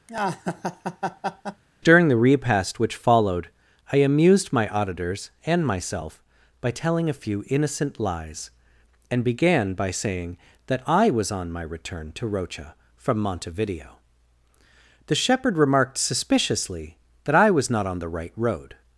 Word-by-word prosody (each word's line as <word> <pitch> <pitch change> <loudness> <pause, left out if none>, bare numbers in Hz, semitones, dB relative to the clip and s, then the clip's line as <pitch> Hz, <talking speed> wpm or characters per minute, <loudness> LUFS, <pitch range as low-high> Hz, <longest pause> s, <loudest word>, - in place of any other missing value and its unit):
During 170 0 +9
the 125 - +5
repast 120 -5 +3
which 110 - -1
followed 100 -8 +2 0.4
I 140 - +2
amused 160 +8 +5
my 105 -2 +1
auditors, 95 -2 -5
and 165 -2 +1
myself, 95 -6 -6 0.4
by 120 - -1
telling 165 +5 -1
a 145 - -5
few 105 -1 -5
innocent 145 -1 -2
lies, 80 -6 -6 0.6
and 125 0 +1
began 125 - +2
by 95 0 -3
saying 90 -1 -5 0.3
that 130 -1 -2
I 220 +9 +5
was 110 -3 0
on 90 -4 -6
my 85 0 -8
return 80 0 -11
to 120 - -7
Rocha 100 -5 -7 0.2
from 60 +12 -2
Montevideo. 95 -2 -6 1.1
The 155 - +1
shepherd 255 - +2
remarked 135 -3 +3
suspiciously 95 - 0 0.3
that - - +2
I 210 0 +8
was 135 -7 +1
not 105 -4 0
on 90 -2 -5
the 85 - -8
right 85 +1 -9
road. 110 - -4
110 Hz, 135 wpm, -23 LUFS, 90-140 Hz, 1.1 s, During